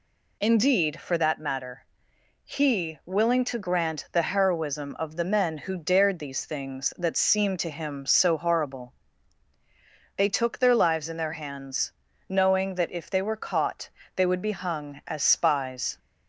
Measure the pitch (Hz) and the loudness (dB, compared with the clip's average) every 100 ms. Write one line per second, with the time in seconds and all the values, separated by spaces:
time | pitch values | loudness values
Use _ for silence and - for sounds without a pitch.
0 | _ _ _ _ 220 233 254 233 156 151 | _ _ _ _ 4 4 4 4 0 -4
1 | - 170 156 - 151 135 127 123 _ _ | -2 2 2 0 -2 -4 -6 -12 _ _
2 | _ _ _ _ - - 285 214 165 156 | _ _ _ _ -14 0 2 2 -4 -10
3 | - 190 226 254 254 233 180 180 165 160 | -4 2 4 2 0 -2 0 0 0 -4
4 | - 175 156 196 190 170 147 143 143 - | 0 0 2 2 4 2 -2 -4 -6 -4
5 | 160 160 175 208 175 156 - 185 156 185 | -6 -2 0 2 2 -2 -6 -6 2 4
6 | 202 175 143 127 - 147 135 131 - - | 4 0 -6 -8 -6 -6 -6 -4 -6 -2
7 | 170 - - 214 208 185 170 147 151 139 | -2 0 0 2 0 0 -4 -4 -6 -6
8 | 135 - 175 160 170 170 143 135 123 _ | 0 2 2 2 2 2 0 -6 -12 _
9 | _ _ _ _ _ _ _ _ _ _ | _ _ _ _ _ _ _ _ _ _
10 | _ - 202 - 233 - 254 240 170 160 | _ -2 0 2 -2 2 4 4 4 2
11 | 143 165 156 160 147 139 135 - - _ | -4 -4 -4 -4 -8 -8 -8 -6 -6 _
12 | _ _ _ 190 190 190 190 180 170 170 | _ _ _ 2 4 2 0 -2 -2 -4
13 | - 190 202 220 - 170 147 - - _ | -2 -2 -2 -6 -2 0 0 -2 -16 _
14 | - - 185 180 208 190 185 156 147 143 | -10 0 2 2 -2 -4 -4 -4 -6 -12
15 | - 156 - - 165 147 131 127 - - | -8 -4 0 2 2 2 -2 -6 -8 -10
16 | _ _ | _ _